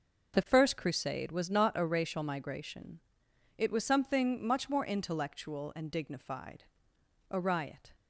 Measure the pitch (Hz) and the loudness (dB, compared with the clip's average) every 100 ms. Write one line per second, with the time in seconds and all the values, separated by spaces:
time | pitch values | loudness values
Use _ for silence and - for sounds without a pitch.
0 | _ _ _ - - 262 269 - 175 - | _ _ _ 0 6 8 8 4 -2 -2
1 | 143 135 131 165 175 202 214 - 170 165 | -2 -4 -4 -4 0 4 4 2 0 0
2 | 165 160 151 139 139 131 - - - 165 | 0 -2 -4 -4 -6 -8 -10 -12 -14 -16
3 | _ _ _ _ _ - 220 220 - 277 | _ _ _ _ _ -4 0 0 2 2
4 | 254 277 254 247 220 262 - 277 - 202 | 4 0 0 0 0 -2 0 -2 0 -4
5 | 180 160 143 - - 147 147 156 156 160 | -2 -2 -4 -6 -8 -6 -6 -8 -4 -4
6 | 151 135 - 131 - - - _ _ _ | -4 -12 -8 -10 -10 -16 -20 _ _ _
7 | _ _ _ 190 180 175 143 - - - | _ _ _ -2 0 0 -2 -12 -20 -20